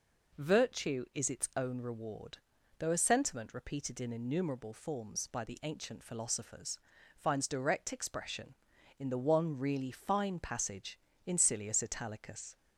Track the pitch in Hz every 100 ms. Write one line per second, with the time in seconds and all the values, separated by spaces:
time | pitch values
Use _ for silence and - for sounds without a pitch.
0 | _ _ _ - 147 208 247 - 170 131
1 | - - 135 131 - - 127 123 123 113
2 | 110 104 110 - _ _ _ _ 160 170
3 | - 247 277 120 107 123 - 147 - 127
4 | 123 117 120 156 175 127 110 110 - 135
5 | 107 - - 127 110 - 151 156 - 117
6 | - 117 117 - - - - - _ -
7 | - - 160 139 - 139 135 180 - 254
8 | - - - - - - _ _ - _
9 | 135 127 135 160 165 135 139 139 131 -
10 | - 202 202 175 - 120 - 98 - -
11 | _ _ - 180 - 110 104 - 117 -
12 | 113 107 - - - - _